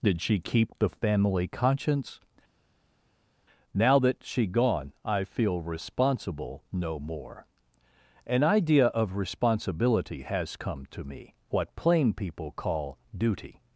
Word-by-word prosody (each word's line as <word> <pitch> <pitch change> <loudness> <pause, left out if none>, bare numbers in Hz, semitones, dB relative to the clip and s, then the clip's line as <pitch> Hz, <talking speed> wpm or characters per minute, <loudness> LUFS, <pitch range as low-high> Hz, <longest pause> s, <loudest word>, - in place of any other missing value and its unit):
Did 95 -6 +2
she 105 +1 +2
keep 115 +5 0
the 110 - +3
family 100 +1 +1
conscience? 135 +3 0 1.5
Now 125 +7 +6
that 130 0 +2
she 120 -3 -1
gone 95 - +1
I 100 -2 0
feel 95 -3 -1
responsible 85 - -3
no 80 -4 -3
more." 75 0 -10 0.8
"An 125 +3 +3
idea 155 - +6
of 110 -5 -1
responsibility 110 +1 0
has - - -4
come 70 -1 -7
to - - -9
me 70 0 -13
what - - -2
plain 160 -9 +3
people 85 -7 -7
call 75 -4 -4 0.2
Duty." 115 -4 -3
105 Hz, 120 wpm, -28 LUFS, 85-125 Hz, 1.5 s, Now